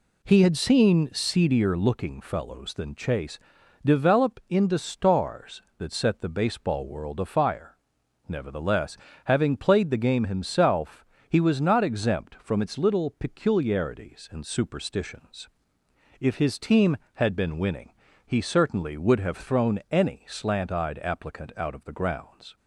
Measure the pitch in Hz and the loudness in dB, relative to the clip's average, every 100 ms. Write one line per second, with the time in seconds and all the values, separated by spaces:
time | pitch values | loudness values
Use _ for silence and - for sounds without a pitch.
0 | _ _ - 196 180 156 - 269 214 170 | _ _ 4 6 6 2 2 6 6 6
1 | 147 - - 180 165 127 101 87 107 117 | 2 -4 -2 2 4 4 2 2 0 0
2 | 82 67 - 90 60 64 - - 76 71 | -6 -8 -6 -6 -6 -12 -12 -10 -10 -8
3 | - 117 78 - _ _ _ _ 135 147 | -4 -2 -4 -14 _ _ _ _ 0 4
4 | 156 214 254 - _ 180 202 180 - - | 4 4 2 -4 _ 0 0 -2 -6 0
5 | 190 170 127 117 - - _ _ 92 - | 2 2 0 -8 -18 -20 _ _ -10 -2
6 | 117 - 90 82 110 - - 71 67 73 | -2 -2 -6 -2 -2 -2 -4 -4 -6 -8
7 | 76 76 92 160 139 80 - _ _ _ | -8 -6 -2 0 0 -2 -14 _ _ _
8 | _ _ - 78 69 71 85 101 73 - | _ _ -10 -10 -8 -6 -2 0 -2 -10
9 | - - - 135 151 135 - 208 175 123 | -20 -12 -2 0 2 0 2 2 2 0
10 | 123 127 104 95 90 - 165 90 78 - | 0 0 0 -4 -4 2 2 2 -4 -14
11 | _ _ _ 165 165 135 156 226 185 107 | _ _ _ 2 2 2 2 2 0 -2
12 | 113 87 - - - 104 104 131 190 196 | 0 -2 -4 -20 -4 -2 -2 0 0 0
13 | 160 _ 135 - 214 208 120 98 76 - | -4 _ -10 -4 0 0 2 0 -2 -8
14 | - - - 80 76 - 113 73 - 101 | -18 -20 -14 -12 -6 -2 -2 -4 -6 -6
15 | - - _ - - _ _ _ _ _ | -6 -14 _ -20 -20 _ _ _ _ _
16 | _ _ 131 - 143 - - 220 196 143 | _ _ -4 0 -2 -2 2 4 4 2
17 | _ - 117 92 90 78 98 71 57 _ | _ -2 0 0 -2 0 -2 -2 -12 _
18 | _ _ _ 123 - 170 160 104 78 76 | _ _ _ -4 0 0 2 -2 -4 -2
19 | 92 120 92 - - 131 117 104 - 170 | 2 2 2 -6 -2 0 0 -2 -2 0
20 | 190 - - - 107 101 90 87 80 73 | 0 -4 -16 -6 -2 -2 -2 -2 -4 -4
21 | 87 85 - - 78 - 80 - - 73 | -6 -6 -8 -12 -14 -8 -8 -8 -14 -4
22 | 92 73 - _ - _ | -4 -4 -10 _ -20 _